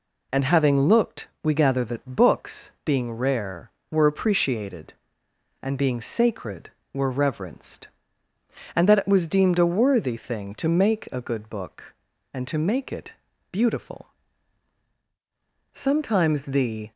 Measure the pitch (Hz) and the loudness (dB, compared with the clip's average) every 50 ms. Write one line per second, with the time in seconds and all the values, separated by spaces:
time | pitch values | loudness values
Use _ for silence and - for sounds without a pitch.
0 | _ _ _ _ _ _ 131 139 135 131 165 165 147 147 143 139 139 156 214 233 | _ _ _ _ _ _ -2 -2 0 2 2 4 4 4 4 4 4 4 4 4
1 | - - _ - - _ _ _ - 156 151 147 151 135 123 127 123 110 120 110 | 2 0 _ -18 -18 _ _ _ -2 -2 2 2 2 2 2 0 -2 -4 -6 -8
2 | _ 127 127 127 240 226 143 - - - - - - - _ _ _ - 143 131 | _ -8 2 4 4 4 4 0 -4 -12 -12 -12 -12 -14 _ _ _ -2 -2 -2
3 | 120 120 117 113 127 135 135 117 104 95 92 85 - - _ _ _ _ 160 156 | -2 -4 -4 -2 -2 -2 0 -2 -4 -6 -8 -10 -12 -16 _ _ _ _ 0 2
4 | 151 147 147 - - 220 202 - - 143 123 110 104 98 90 82 80 - - _ | 2 2 2 0 -2 0 0 0 0 -2 -2 -2 -4 -6 -8 -10 -14 -16 -20 _
5 | _ _ _ _ _ _ _ _ _ _ _ _ - 135 139 123 139 131 123 117 | _ _ _ _ _ _ _ _ _ _ _ _ -6 -6 -2 0 0 0 0 -2
6 | - - - - 233 240 226 - - - 98 85 - - _ _ _ _ - 139 | -6 -6 0 2 2 2 2 -2 -8 -8 -8 -8 -12 -20 _ _ _ _ -4 -2
7 | 135 131 123 131 143 139 123 - 95 85 69 - - - - - - - _ _ | -2 -2 0 0 0 0 0 -4 -10 -10 -10 -14 -18 -18 -18 -18 -20 -20 _ _
8 | _ _ _ _ _ _ _ _ _ _ _ - - - - 165 180 190 214 208 | _ _ _ _ _ _ _ _ _ _ _ -20 -20 -4 0 2 6 6 6 4
9 | - - 202 190 170 156 - 196 190 185 175 170 175 170 175 196 247 277 277 226 | 4 2 2 2 2 2 2 4 4 4 4 4 2 2 4 2 2 4 2 2
10 | 139 131 117 113 - - 120 107 98 101 107 - - 160 170 175 190 214 220 220 | 0 -2 -6 -6 -6 -6 -6 -6 -6 -8 -8 -2 0 2 2 4 4 2 2 -2
11 | - - - 127 117 - 117 107 110 107 113 101 92 82 _ - - - _ _ | -6 -8 -8 -6 -4 -4 -6 -6 -6 -8 -8 -6 -8 -8 _ -20 -20 -20 _ _
12 | _ _ _ _ _ _ - 131 127 - - 151 156 180 233 277 254 - - 82 | _ _ _ _ _ _ -8 -8 -6 -2 -2 0 0 0 0 -2 -4 -6 -10 -10
13 | - - - _ _ _ _ _ _ _ - 190 240 233 143 123 - - - - | -10 -14 -20 _ _ _ _ _ _ _ -2 0 0 0 0 -2 -8 -10 -14 -14
14 | - _ _ _ _ _ _ _ _ _ _ _ _ _ _ _ _ _ _ _ | -14 _ _ _ _ _ _ _ _ _ _ _ _ _ _ _ _ _ _ _
15 | _ _ _ _ _ _ _ _ _ _ _ _ _ _ _ - - 269 285 311 | _ _ _ _ _ _ _ _ _ _ _ _ _ _ _ -4 -2 0 0 0
16 | 294 - 226 190 170 156 151 143 - 143 135 139 131 117 110 110 107 107 _ | 0 0 0 2 2 2 0 0 -2 -2 0 0 0 0 -4 -6 -8 -10 _